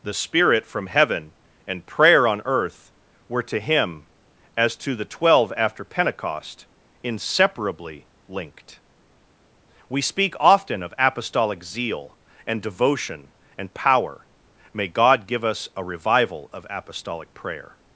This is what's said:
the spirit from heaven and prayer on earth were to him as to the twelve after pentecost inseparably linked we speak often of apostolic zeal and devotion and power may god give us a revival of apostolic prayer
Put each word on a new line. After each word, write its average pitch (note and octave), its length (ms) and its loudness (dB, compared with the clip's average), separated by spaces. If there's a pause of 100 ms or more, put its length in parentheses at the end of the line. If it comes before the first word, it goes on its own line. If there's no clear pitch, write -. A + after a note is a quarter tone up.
the G#2 100 -8
spirit D#3 520 0
from G2 220 -8
heaven F2+ 460 0 (340)
and F#2 180 -8
prayer D3+ 420 6
on G#2 180 0
earth A2+ 460 -4 (360)
were A#2+ 160 -2
to A2+ 160 -6
him G2+ 480 -2 (500)
as A#2 200 2
to C3+ 180 -4
the G#2+ 100 -6
twelve C#3 500 2
after G#2+ 300 -2
pentecost - 800 -4 (380)
inseparably G2+ 1040 -2 (200)
linked F#2 540 -12 (1080)
we C#3 120 0
speak G3 380 -2
often D#3+ 440 6
of F2 140 -10
apostolic A#2 680 0
zeal F2+ 540 -8 (280)
and A2+ 160 -4
devotion G2+ 720 -2 (260)
and G2 160 -12
power A#2 540 0 (460)
may G2+ 140 -4
god A2+ 400 4
give A#2 160 -4
us A2 320 -4
a F#2+ 80 -6
revival F2+ 720 -2
of F2+ 160 -14
apostolic F2+ 640 -12
prayer D#2 420 -12 (200)